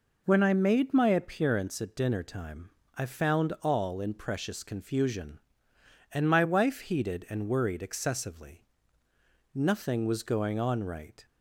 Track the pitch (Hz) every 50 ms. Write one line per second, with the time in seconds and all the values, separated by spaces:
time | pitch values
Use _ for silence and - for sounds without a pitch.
0 | _ _ _ _ _ - 190 196 202 196 190 190 190 196 220 254 277 262 - 262
1 | 247 226 190 175 175 - - - 160 139 120 101 95 92 - - 113 95 _ -
2 | 131 127 113 95 85 - - 98 82 78 76 78 87 92 _ _ _ _ _ -
3 | 135 127 - - 160 151 156 156 160 156 - - - 151 147 113 98 92 90 95
4 | 101 107 107 - - - 104 92 - - 95 - - - 107 98 - - 135 131
5 | 135 131 113 95 82 73 73 - _ _ _ _ _ _ _ _ _ - - _
6 | _ _ - 151 151 156 160 165 170 165 175 190 220 269 262 - - - 190 143
7 | 113 98 87 90 - - 104 107 104 104 127 131 127 104 90 85 95 - - -
8 | - 143 127 - - 98 80 82 78 71 71 - _ _ _ _ _ _ _ _
9 | _ _ _ _ _ _ _ _ _ _ _ 135 139 180 208 208 - - 123 117
10 | 113 110 113 110 - - 123 107 104 104 107 110 117 127 123 117 101 90 85 78
11 | 78 - - - - _ _ _